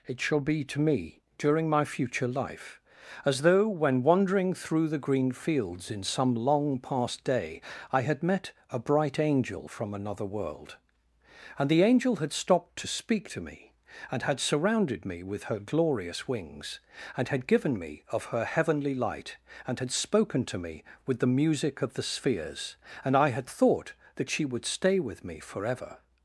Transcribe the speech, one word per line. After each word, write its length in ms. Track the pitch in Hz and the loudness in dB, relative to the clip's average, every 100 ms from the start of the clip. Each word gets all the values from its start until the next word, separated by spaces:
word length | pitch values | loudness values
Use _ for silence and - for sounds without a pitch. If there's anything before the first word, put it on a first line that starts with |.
| - | -10
It 120 | 127 | -4
shall 200 | - 151 | 0 2
be 240 | 143 156 | 2 -2
to 140 | 135 143 | -2 0
me 420 | 156 127 80 - _ - | 2 2 -2 -14 _ -2
during 320 | 147 156 160 | 2 2 4
my 160 | 151 | 2
future 420 | 143 - 127 - 123 | 2 -2 -4 -2 -2
life 520 | 131 101 82 - - _ - - - | -2 -6 -8 -16 -20 _ -20 -18 -2
as 160 | 143 131 | 0 4
though 260 | 160 190 220 | 6 6 4
when 360 | 180 147 127 | 2 2 4
wandering 500 | 131 180 190 196 185 | 6 6 6 2 2
through 340 | 175 - 160 160 | -2 0 0 2
the 120 | 151 | -2
green 320 | 135 135 127 | 0 2 2
fields 600 | 123 - 151 92 90 - | 0 0 0 -2 -6 -8
in 120 | 104 | -6
some 300 | 92 - 127 | -4 2 2
long 460 | 117 123 147 147 131 | 2 2 2 2 -2
past 440 | - 135 120 - | -2 -2 -2 -2
day, 380 | - 127 80 80 - - - | -2 0 -2 -10 -14 -14 -2
I 100 | 131 | 0
had 220 | 135 147 | 0 0
met 280 | 170 190 - _ _ | 0 -2 -4 _ _
a 100 | 127 | -6
bright 400 | - 147 151 143 | 2 2 2 0
angel 480 | 151 139 113 95 - | 2 2 0 -6 -12
from 280 | - 104 | -8 -6
another 300 | 101 104 101 | -6 -6 -6
world; 540 | 101 104 85 73 - - _ _ _ _ _ - - - | -6 -4 -6 -8 -16 -20 _ _ _ _ _ -20 -20 -4
and 100 | 143 | 2
the 140 | 160 | 6
angel 360 | 202 254 254 185 | 6 6 4 0
had 140 | 151 | -2
stopped 460 | - - 175 - - | -4 4 4 4 -12
to 100 | - | -8
speak 420 | - - 110 - | -8 0 -2 -2
to 100 | 107 | -10
me, 340 | 80 76 - _ _ - - | -10 -14 -20 _ _ -18 -8
and 100 | 131 | -4
had 180 | - 135 | -2 -2
surrounded 640 | - 147 185 226 170 95 | 0 2 2 2 2 0
me 200 | 95 87 | -6 -8
with 200 | 92 101 | -6 -8
her 140 | - 110 | -4 -6
glorious 720 | 104 151 165 120 85 85 - | 0 0 2 0 -4 -8 -6
wings, 520 | 120 78 73 - - _ - - - | -6 -6 -12 -12 -14 _ -18 -10 -4
and 140 | 123 | -2
had 180 | 135 - | -2 2
given 320 | 226 170 110 | 2 2 -2
me 240 | 80 76 _ | -4 -12 _
of 160 | 113 - | -6 -4
her 200 | 120 107 | -4 0
heavenly 480 | - 160 151 143 | 0 2 2 0
light, 440 | 131 110 73 - - _ - - | -2 -2 -4 -12 -18 _ -14 -6
and 140 | 123 | -4
had 120 | 127 | -4
spoken 540 | - - 208 220 143 113 | -4 2 2 2 0 -2
to 120 | 101 | -6
me 260 | 85 78 - - - | -8 -10 -16 -10 -4
with 100 | 120 | 2
the 80 | 127 | 2
music 560 | 127 160 151 151 - | 4 2 2 -2 -2
of 120 | 131 | -4
the 100 | - | -4
spheres, 720 | - - 147 98 76 76 - - - - | -6 -2 0 0 -4 -8 -12 -14 -20 -8
and 140 | 135 135 | 2 4
I 120 | 147 | 4
had 180 | 113 127 | 2 -6
thought 460 | - 254 110 - - - - | 4 4 4 -2 -18 -18 -6
that 140 | 135 | -4
she 160 | - 147 | -2 -2
would 200 | 120 - | -2 -6
stay 340 | - 190 190 | 0 2 2
with 240 | 131 87 | -2 -8
me 160 | 90 80 | -12 -12
for 260 | - 104 | -10 -6
ever. 360 | 107 127 - - _ _ | -4 -4 -8 -16 _ _